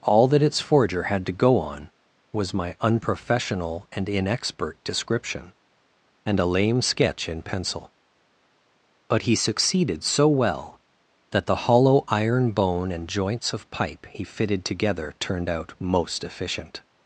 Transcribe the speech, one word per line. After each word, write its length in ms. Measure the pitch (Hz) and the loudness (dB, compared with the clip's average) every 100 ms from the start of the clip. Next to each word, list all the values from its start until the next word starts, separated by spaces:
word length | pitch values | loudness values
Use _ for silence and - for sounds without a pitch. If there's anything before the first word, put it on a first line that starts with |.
All 240 | - 107 131 | 4 4 6
that 120 | 143 | 4
its 180 | 147 - | 2 0
forger 440 | - 147 107 90 | 2 4 4 0
had 220 | 85 101 92 | -2 -2 -4
to 40 | |
go 260 | 90 127 117 | 2 4 4
on 340 | 76 71 76 _ _ _ _ | 0 -10 -14 _ _ _ _
was 200 | 107 95 | -6 -4
my 220 | 98 87 - | -4 -6 -2
unprofessional 1040 | 113 113 - 95 - 120 - 95 82 82 - | 2 2 0 -4 -2 -2 0 -4 -4 -8 -10
and 160 | - 98 | -8 -2
inexpert 760 | 101 95 120 - - 80 - | -2 0 -2 -6 -6 -8 -6
description, 720 | - - - 113 - - 90 _ _ _ _ _ _ _ 107 | -8 -8 -4 -4 -4 -12 -12 _ _ _ _ _ _ _ 0
and 140 | 98 | 2
a 60 | 90 | 2
lame 360 | 92 104 123 | 2 2 2
sketch 460 | - - 117 - - | 0 0 0 0 -8
in 140 | 80 | -8
pencil; 500 | - 98 90 80 - _ _ _ _ _ _ _ _ _ _ _ _ | -6 -6 -6 -8 -14 _ _ _ _ _ _ _ _ _ _ _ _
but 160 | 113 | 0
he 120 | - 110 | 2 0
succeeded 680 | - - - 185 147 80 | 0 0 0 2 0 -2
so 240 | - - 151 | -2 4 4
well 520 | 139 113 71 - - _ _ _ _ _ | 4 2 -2 -10 -20 _ _ _ _ _
that 140 | 104 - | -2 0
the 100 | 92 | -2
hollow 500 | - 120 131 139 - | 4 6 8 4 2
iron 440 | 107 110 127 123 | 0 2 2 2
bone 400 | 107 95 87 92 | 2 0 0 -2
and 160 | 85 85 | -4 -4
joints 440 | 101 95 120 - | -2 -2 -2 -6
of 180 | 110 - | -8 -10
pipe 360 | - 92 76 - | -6 -6 -6 -16
he 140 | - | -12
fitted 400 | 92 - 107 98 | -12 -4 -2 -2
together 500 | - 92 107 85 76 - | -2 -2 -2 -2 -6 -8
turned 300 | - 92 87 | -6 -4 -2
out 240 | 82 80 - | -4 -6 -8
most 440 | 92 92 80 - | 0 0 0 -6
efficient. 600 | 82 - 90 - 80 - _ _ | -10 -8 -8 -8 -10 -18 _ _